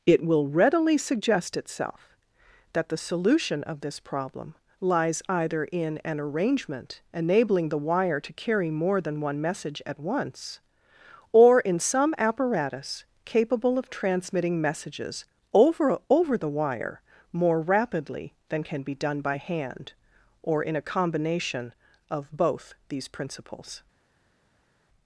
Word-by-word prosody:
It 165 -2 +7
will 155 -3 +3
readily 300 - +5
suggest 215 -9 0
itself - - -8 0.6
that 165 -1 -1
the 160 - -3
solution 180 - +1
of 160 -3 -9
this 145 -1 -7
problem 140 +3 -8 0.2
lies 165 -3 +1
either 160 -4 -1
in 160 -3 -4
an 155 -2 -4
arrangement 155 - -3
enabling 180 +1 +3
the 155 - -2
wire 165 0 0
to 170 - -13
carry 205 -4 -1
more 180 +5 0
than 150 -2 -5
one 145 0 -3
message 160 -3 -4
at 145 - -7
once, 195 - -5 0.7
or 240 +2 +10
in 180 -3 0
some 275 - +3
apparatus 220 - -1 0.2
capable 250 +2 +2
of 255 - -8
transmitting 180 -3 -1
messages 150 0 -5 0.3
over 320 -4 +6
over 280 -5 +5
the 155 -5 -4
wire 145 -5 -4 0.3
more 170 -2 +2
rapidly 180 - -1
than 155 -1 -2
can 150 -3 -7
be 140 +1 -6
done 145 0 -3
by 140 0 -2
hand, 145 -4 -7 0.5
or 155 -2 0
in 160 - -3
a 145 - -2
combination 165 -8 -2 0.4
of 145 -3 -6
both 165 +1 -1 0.2
these 135 -2 -7
principles. 140 -2 -11
165 Hz, 130 wpm, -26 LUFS, 150-200 Hz, 0.7 s, or